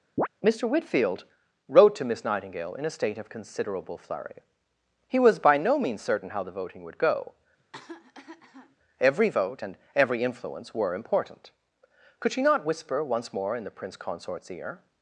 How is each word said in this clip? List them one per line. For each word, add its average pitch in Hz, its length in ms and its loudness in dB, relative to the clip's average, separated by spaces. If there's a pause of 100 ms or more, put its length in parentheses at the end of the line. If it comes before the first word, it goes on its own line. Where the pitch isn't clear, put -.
(420)
Mister 226 240 2
Whitfield 123 580 0 (440)
wrote 202 280 10
to 135 80 -4
Miss 117 200 -4
Nightingale 95 480 -4
in 143 140 -6
a 156 100 -6
state 107 220 -2
of 107 100 -12
considerable 95 720 -8
flurry. - 420 -12 (680)
He 254 120 -2
was 220 200 6
by 147 200 6
no 226 180 2
means 139 240 -2
certain 101 300 -2
how 101 120 -4
the 92 80 -8
voting 92 320 -8
would 82 140 -14
go; - 380 -2 (1700)
every 160 300 2
vote 110 320 -2
and 95 160 -10 (180)
every 123 300 2
influence 98 500 -8
were 101 180 0
important; - 580 -4 (680)
could - 140 -2
she 262 100 -2
not 277 220 2
whisper 151 360 -2
once 120 320 -4
more 101 220 -4
in 117 80 -6
the 90 80 -10
Prince - 240 -12
Consort's 87 560 -8
ear? 92 320 -10 (180)